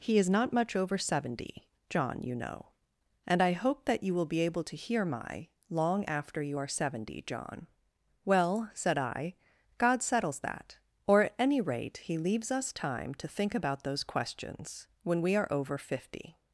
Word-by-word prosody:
he 225 -3 +3
is 190 -2 +6
not 230 +6 +4
much 235 -2 +2
over 190 +1 +1
seventy, 140 -10 -3 0.2
John, - - -1
you 125 - -4
know; 120 -1 -7 0.6
and 180 +1 +4
I 180 -1 +6
hope 265 +9 0
that 245 -3 +2
you 190 -2 0
will 175 -1 +2
be 165 +1 -1
able 170 0 +1
to 155 - -9
hear 220 +7 0
my, 160 0 -6 0.2
long 170 +4 +1
after 150 +1 -3
you 145 -1 -3
are 140 0 -3
seventy, 130 -7 -3
John.' - - -9 0.6
'Well,' 195 +3 +4
said 170 -5 +1
I, 140 +6 -3 0.4
'God 245 0 +5
settles 245 -2 +1
that. - - -7 0.3
Or 205 +1 +9
at 210 - -3
any 265 +2 +4
rate, 125 - -3
He 170 - -4
leaves 215 +8 0
us 265 0 0
time 135 -3 -4
to 165 - -8
think 205 +5 -2
about 140 -12 -1
those 140 0 -1
questions, - - -6 0.2
when 170 0 +2
we 185 +4 +3
are 205 -6 +1
over 140 0 0
fifty. 135 -2 -8
175 Hz, 180 wpm, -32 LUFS, 145-210 Hz, 0.6 s, Or